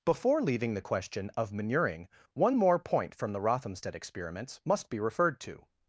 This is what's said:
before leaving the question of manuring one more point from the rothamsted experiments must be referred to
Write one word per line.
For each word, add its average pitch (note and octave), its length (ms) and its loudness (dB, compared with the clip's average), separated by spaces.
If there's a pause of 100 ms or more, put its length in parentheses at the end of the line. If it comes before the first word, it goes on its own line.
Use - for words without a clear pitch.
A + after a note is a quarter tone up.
before B3+ 380 4
leaving A#2+ 320 0
the G2 80 -2
question G2 560 -4
of G#2+ 160 -2
manuring G#2+ 560 -2 (240)
one A3+ 240 2
more F#3 240 6
point B2+ 360 -2
from G#2+ 180 -4
the G2+ 80 -2
rothamsted G2+ 540 -2
experiments F2+ 720 -10
must G3 240 -2
be A#2 100 -4
referred C3 480 0
to D#2+ 200 -14 (220)